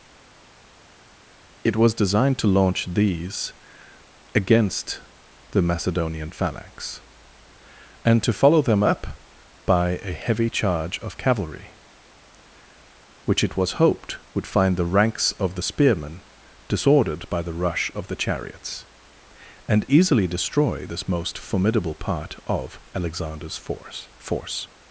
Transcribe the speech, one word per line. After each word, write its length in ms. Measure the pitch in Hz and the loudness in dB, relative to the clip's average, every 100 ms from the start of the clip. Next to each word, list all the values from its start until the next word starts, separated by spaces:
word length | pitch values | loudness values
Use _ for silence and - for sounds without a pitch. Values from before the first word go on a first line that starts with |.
| _ - - - - - - - - - - - - - - - | _ -20 -20 -20 -20 -20 -20 -20 -20 -20 -20 -20 -20 -20 -20 -2
It 120 | 113 107 | -2 4
was 180 | 113 | 4
designed 440 | 113 98 101 135 131 | 4 2 4 2 2
to 80 | 107 | 2
launch 440 | 95 95 90 - | 4 4 0 -2
these 640 | 90 104 85 87 - - - - - - - - - - | 0 0 0 -6 -8 -10 -12 -20 -20 -20 -20 -20 -20 -4
against 680 | 110 95 113 104 - - - - - - - - | -4 4 4 4 -2 -8 -12 -14 -20 -20 -20 -2
the 100 | 104 | 0
Macedonian 720 | 85 85 - 85 80 80 78 | 2 0 -2 -2 -2 -4 -8
phalanx, 720 | - 87 64 - - - - - - - - - - - - - - | -4 -4 -4 -16 -14 -14 -14 -20 -20 -20 -20 -20 -20 -20 -20 -20 -2
and 200 | 117 113 | 2 4
to 80 | - | 2
follow 300 | 107 143 160 | 4 4 6
them 200 | 135 104 | 4 4
up 400 | 110 170 - - - - - - | 4 0 -6 -10 -18 -20 -20 -8
by 360 | - 90 90 90 | 0 2 2 -2
a 120 | 87 | -6
heavy 380 | 82 - 110 117 | -6 -2 0 0
charge 480 | - 101 85 82 - | 0 0 0 -4 -8
of 180 | 110 - | -10 -4
cavalry, 600 | 135 117 80 - - - - - - - - - - - - - - - - - - | 0 0 -2 -8 -16 -20 -20 -20 -20 -20 -20 -20 -20 -20 -20 -20 -20 -20 -20 -8 -2
which 180 | 98 | 0
it 120 | 98 - | 0 0
was 260 | 92 - | -2 2
hoped 360 | 160 - - - - | 2 2 -8 -14 -8
would 140 | - - | -8 -2
find 280 | 104 95 90 | 2 2 2
the 160 | 87 | 2
ranks 400 | 98 110 - - | 2 2 0 -6
of 220 | - 95 | -2 -4
the 80 | 92 | -4
spearmen 600 | - - 143 87 73 82 - - - - - | -8 2 2 2 -4 -12 -18 -20 -20 -20 -4
disordered 600 | 98 139 147 92 78 - | 0 4 4 2 -4 -4
by 120 | 90 | -4
the 120 | 85 | -4
rush 380 | 85 87 82 - | -2 -2 -2 -6
of 140 | 104 95 | -8 -8
the 80 | |
chariots, 680 | 95 - 76 55 - - - - - - - - - - - - | -6 -4 -4 -8 -12 -14 -14 -16 -20 -20 -20 -20 -20 -20 -16 0
and 180 | 107 - | 0 4
easily 380 | 143 185 127 92 | 4 6 2 2
destroy 600 | 90 - - 143 71 | -2 -2 0 0 -2
this 240 | 85 82 - | -8 -8 -4
most 300 | 87 82 - | -4 -4 -10
formidable 560 | - 95 98 113 85 | -4 0 2 0 -2
part 420 | 78 - 82 80 - - | -6 -4 -4 -6 -12 -6
of 340 | 90 65 - - | -4 -4 -14 -10
Alexander's 640 | 98 87 80 80 78 78 - | -6 -6 -6 -8 -8 -10 -12
force 540 | - - - - - - | -8 -10 -10 -16 -16 -18
force. 480 | - 76 - - - - - | -6 -6 -6 -10 -12 -20 -20